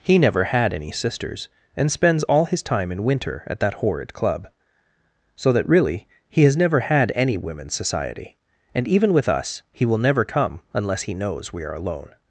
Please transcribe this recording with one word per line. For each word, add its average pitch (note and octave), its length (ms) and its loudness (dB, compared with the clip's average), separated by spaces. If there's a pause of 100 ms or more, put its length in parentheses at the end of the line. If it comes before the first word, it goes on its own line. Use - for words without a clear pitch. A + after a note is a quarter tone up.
He F#3 160 4
never F#2+ 280 4
had A#2 280 0
any D#2 180 -8
sisters, - 560 -6 (300)
and D3 140 0
spends D#3+ 320 2
all D3+ 220 2
his E3+ 180 -4
time F#2+ 280 -2
in F#2 120 -4
winter B2 440 -2
at - 120 -6
that G2+ 160 0
horrid D#2 380 -4
club; F2+ 340 -2 (880)
so - 160 2
that A#2 160 2
really G#2 400 2 (200)
he - 160 4
has C#3 140 6
never D#3+ 240 2
had C#3 340 0
any B2 220 0
women's D#2 380 -8
society, - 600 -6 (380)
and B2+ 140 -2
even G3 260 4
with D3+ 160 4
us - 320 -2 (100)
he - 140 0
will A2+ 140 2
never B2+ 260 2
come F#2 360 -4 (120)
unless G2 300 -2
he G2+ 100 -6
knows F#2 400 -6
we E2+ 100 -8
are D2+ 100 -8
alone. D#2 380 -8 (200)